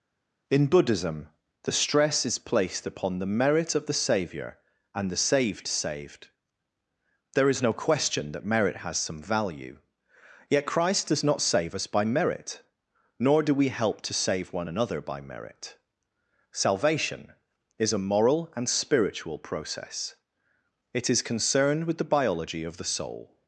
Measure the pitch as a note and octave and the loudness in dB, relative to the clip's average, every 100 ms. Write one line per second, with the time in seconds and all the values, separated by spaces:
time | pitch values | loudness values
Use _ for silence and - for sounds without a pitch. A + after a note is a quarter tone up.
0 | _ _ _ _ _ C#3 C#3+ F3+ D3+ G2 | _ _ _ _ _ 4 6 6 6 2
1 | E2+ D#2 D2 _ _ _ - - - D3 | 0 -6 -10 _ _ _ -4 -2 2 4
2 | D3+ D3 B2 - - A#2 F#2 - - - | 4 2 -2 -4 0 0 0 -4 -8 -4
3 | G2 F2+ F#2+ G#2+ C3+ D#3 E3 D3 D3 D3 | -4 -2 -2 2 2 2 0 -2 -2 -4
4 | - G#2+ F2 D#2 A#1+ - _ _ _ G2+ | 2 0 0 -6 -10 -14 _ _ _ -6
5 | G2 F2+ - C#3 A#2+ F2 - - E2+ D2 | -4 -2 2 2 2 -2 -6 -4 -4 -8
6 | C#2+ - - _ _ _ _ _ _ _ | -12 -18 -20 _ _ _ _ _ _ _
7 | _ _ _ - C#3 B2 A#2+ G#2+ - D3 | _ _ _ 2 2 4 0 0 0 2
8 | - - D2 D2 F#2 A2+ G2 - F2 D#2 | 0 -2 -6 -8 0 2 2 0 -6 -6
9 | - D#2 D2+ A2 G#2 D2 B1+ C#2 _ _ | -6 -8 -2 -2 0 -6 -14 -16 _ _
10 | _ _ - - _ C#3+ C#3+ - E3+ G3+ | _ _ -20 -20 _ 0 2 0 2 0
11 | - D3+ D3 - - G#2+ E2+ F#2+ - G#2 | 0 0 2 0 2 0 0 -6 -2 0
12 | G#2+ C3+ D#3 - - - _ _ _ _ | 2 2 0 -2 -8 -16 _ _ _ _
13 | _ _ B2+ D#3 D3+ C#3 C#3 G#2+ A2 - | _ _ 4 4 4 2 2 2 0 0
14 | - - - F#2+ F2+ F2+ E2+ F2 A#2+ D#2+ | -6 -4 0 -2 -2 -6 -4 -2 -2 -2
15 | D2 C#2+ C#2 A#1+ A1 - - - _ _ | -6 -10 -10 -12 -14 -16 -18 -18 _ _
16 | _ _ _ _ _ - A#2 G2 D3 D#3+ | _ _ _ _ _ -2 0 2 2 0
17 | - - - - _ _ _ _ A2 G#2+ | -4 -8 -16 -20 _ _ _ _ 0 0
18 | G2 G2+ A#2 D#3 E3 - B2 - - C3+ | 2 4 4 4 -2 -6 -4 -4 2 2
19 | F2+ - E2 D2 - D#2+ D2+ - - - | 2 -2 -8 -10 -6 -8 -6 -10 -10 -10
20 | - - _ _ _ _ _ _ _ B2 | -12 -14 _ _ _ _ _ _ _ -4
21 | - A#2+ - A2+ - C3+ C#3+ D3+ E3 D#3+ | 0 0 0 -2 0 2 2 2 -2 -4
22 | F3 D3 B2 E2+ D#2+ E2 E2 E2 F#2 - | 0 2 2 0 -4 -6 -8 -6 -6 -6
23 | C2+ A1+ A1+ _ | -6 -10 -14 _